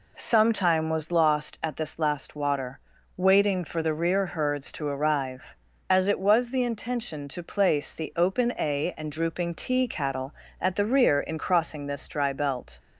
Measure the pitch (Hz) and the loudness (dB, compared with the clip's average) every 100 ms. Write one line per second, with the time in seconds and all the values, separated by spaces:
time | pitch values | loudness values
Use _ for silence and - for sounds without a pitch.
0 | _ - - 226 226 220 180 160 160 160 | _ -2 2 4 4 2 2 2 2 -2
1 | 156 170 156 151 - - 160 143 151 - | 0 4 4 2 -2 -4 -6 -4 -6 0
2 | 151 147 - 147 143 139 127 135 _ _ | 0 0 -6 -4 -2 -2 -4 -10 _ _
3 | _ - 190 196 202 185 160 170 156 156 | _ 0 4 4 2 -2 -2 -2 -2 0
4 | 175 190 180 160 147 143 - - 151 139 | 0 0 -2 -2 -2 0 -4 -4 -4 0
5 | 151 147 135 127 - - _ _ _ 190 | 0 0 -2 -8 -16 -20 _ _ _ 2
6 | 190 190 196 226 240 254 247 226 233 247 | 2 0 4 4 2 -2 -2 -4 -4 -4
7 | - 147 143 - 175 - 190 151 - - | -4 -8 -6 -8 -6 2 4 2 -2 -6
8 | 156 - 180 214 240 - 156 143 165 - | -6 0 0 2 -2 0 -2 0 -2 -4
9 | 156 151 165 165 175 170 - 254 254 - | -6 -2 -2 -2 -4 -4 -2 0 0 -2
10 | 139 131 135 - - - 185 185 208 269 | -2 -2 -6 -10 -20 -4 -2 0 0 4
11 | 202 143 - 160 - 175 160 151 143 143 | 4 4 0 -6 2 2 2 -4 -6 -4
12 | - 151 143 139 143 127 - - _ | -4 -2 -2 0 -2 -2 -8 -16 _